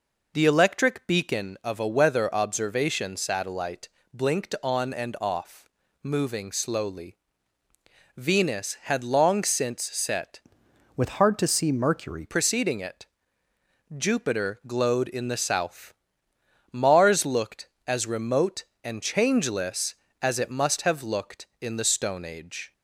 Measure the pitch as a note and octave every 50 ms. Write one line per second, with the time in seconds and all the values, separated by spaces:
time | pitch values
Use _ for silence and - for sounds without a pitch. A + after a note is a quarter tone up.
0 | _ _ _ _ _ _ _ D3+ D#3 D3+ D3 D#3 F3 G3 - - C4 B3+ B3+ -
1 | _ - F3 F3 - - B2+ G#2+ G2+ F#2+ F#2+ - - A#2 A2 G#2 A2 G#2+ A2 C3+
2 | D3 D#3 B2+ B2 A2 - - G#2 G#2+ G#2+ - - A2 G#2 G2+ B2 C#3 D#3 - -
3 | A2 F#2+ F#2+ - - - G2 F#2+ F#2 F#2+ F#2 F#2 F2 F2 F2+ _ - - _ _
4 | _ _ - A#2+ C3 C3+ D#3 G3 G3 _ - - - C3 B2+ B2+ B2+ C3 - A#2+
5 | A#2+ A#2+ - - G#2 G2+ F2+ F2 - - - - _ _ _ _ _ _ _ _
6 | - C#3 D3 C#3+ C#3+ C3 A#2 G#2+ G2 G2 - - - - A2+ A2 G#2+ G2+ F#2 F2+
7 | E2+ F2 _ _ _ _ _ _ _ _ _ _ _ _ _ _ _ _ _ _
8 | _ _ _ - B2+ D3 F#3 G3+ F#3+ D3+ A2+ G2 G2 - - - - - C#3+ C3
9 | A#2+ A#2+ C3 C#3 D#3 F3 G3 G#3 F#3+ - - - C3+ A#2+ A#2+ - - - - -
10 | - - G#2+ F2+ - _ - - _ _ _ _ _ _ _ _ _ _ _ -
11 | B2 - - - G3 G#3+ G#3 - F#3 - - - E3 D#3 C3+ A#2+ A#2+ D3 E3 -
12 | - - D#2+ E2 D#2+ _ - E3+ - - - A#3+ B3 F3+ B2+ G#2 F#2 F2+ - _
13 | - _ _ _ _ _ _ _ _ _ _ _ _ _ _ _ _ _ D#3 C#3+
14 | - G3 A3+ A#3 _ C#3+ A#2 A2 G2+ G2 G#2 _ _ A#2+ A#2 B2 B2 A#2+ A#2+ B2
15 | B2+ - - B2 B2 B2 B2 - - - A2 F#2 F2 F2 - - - - _ _
16 | _ _ _ _ _ _ _ _ _ _ _ _ _ _ - B2 B2+ C3+ D3 E3+
17 | F#3+ G3+ G3+ - - C#3+ B2+ A#2+ A2 - - - - _ _ _ _ - B2+ B2
18 | A2 A2 A#2 A2 A2+ A#2 B2+ C3+ E3+ G3 - - - _ _ _ - A#2+ A2+ G#2+
19 | - - - G3+ A3+ C4 C4+ A#3+ D#3 B2+ G#2 G2 F2+ F#2 - - - - - _
20 | _ _ _ _ - C3 B2 A#2+ A2+ - B2+ C3+ C#3 D3 - - - F3+ E3 C#3+
21 | B2+ A2 G#2+ G2+ - _ - - - _ _ _ - A#2 A2+ A2+ A2 - - -
22 | A#2+ G#2 F#2+ F2+ F2 E2 E2 E2 D#2+ F2 - - - - _ _